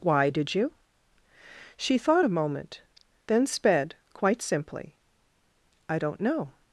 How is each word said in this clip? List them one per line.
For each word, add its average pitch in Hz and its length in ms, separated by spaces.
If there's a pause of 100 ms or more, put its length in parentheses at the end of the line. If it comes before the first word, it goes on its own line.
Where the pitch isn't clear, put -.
"Why 143 280
did 143 260
you?" 233 180 (1040)
She - 200
thought 320 280
a 269 60
moment, 151 520 (460)
then 233 200
sped, 160 480 (180)
quite 202 280
simply: - 540 (920)
"I 160 100
don't 151 220
know." 214 300 (220)